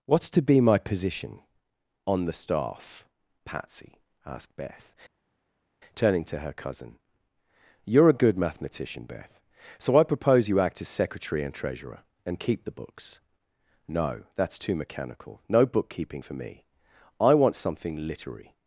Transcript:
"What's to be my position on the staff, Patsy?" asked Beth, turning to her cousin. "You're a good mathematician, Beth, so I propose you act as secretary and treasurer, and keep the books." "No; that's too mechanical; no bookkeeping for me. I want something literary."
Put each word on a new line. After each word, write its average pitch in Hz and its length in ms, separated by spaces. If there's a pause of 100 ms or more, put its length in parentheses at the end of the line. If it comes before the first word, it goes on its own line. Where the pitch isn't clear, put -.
"What's 151 260
to 175 100
be 135 200
my 110 180
position - 600 (640)
on 92 180
the 82 80
staff, - 720 (380)
Patsy?" - 560 (240)
asked - 300
Beth, - 400 (1000)
turning 95 320
to 76 140
her 76 120
cousin. 62 460 (880)
"You're 147 240
a 127 140
good 104 140
mathematician, 71 680
Beth, - 340 (380)
so 127 180
I 156 80
propose 127 460
you 98 100
act 92 220
as - 80
secretary 90 520
and 71 120
treasurer, 64 460 (260)
and 90 180
keep - 220
the - 120
books." - 420 (680)
"No; 76 360 (100)
that's - 240
too 98 180
mechanical; 62 720
no 117 180
bookkeeping 82 560
for 67 140
me. 62 320 (560)
I 127 140
want 139 200
something 78 520
literary." 64 480 (120)